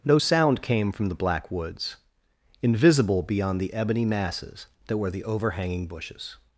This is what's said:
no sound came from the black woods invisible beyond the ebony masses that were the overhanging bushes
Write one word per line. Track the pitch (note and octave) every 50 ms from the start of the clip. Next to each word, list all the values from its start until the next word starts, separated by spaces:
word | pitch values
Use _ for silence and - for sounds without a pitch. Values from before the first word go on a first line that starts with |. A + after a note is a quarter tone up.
| -
no | C#3+ D3
sound | D3+ - - E3+ E3 D#3+ D3+ C3 -
came | - - A#2+ A2 G#2 G2+
from | F#2+ - G#2+
the | G2 F2
black | - F#2 F2+ E2+ D#2 - -
woods | F2+ F2 E2 E2 E2 - - - - _ _ _ _ _ _ _ _ _ _ _ _ _
invisible | - A#2+ A#2 G#2+ C3+ E3+ D#3+ C#3 A2+ F#2+ G2+ F#2
beyond | E2+ - G#2+ G2 G2 F#2+ F#2 F#2
the | F#2+ F#2
ebony | - A2 A2 G#2+ A2 A#2 A#2
masses | A2 G#2+ G#2 G2 F2 E2+ - - - - - - _ _ _ _
that | - A2+
were | G#2+ G#2 F#2
the | F2 F#2+ -
overhanging | A2 A2 G#2+ G#2+ A2 E2 F2+ F#2 F2+ F2+ F2+ F2+
bushes | E2 E2+ D#2+ - - - - - - - - _ _ _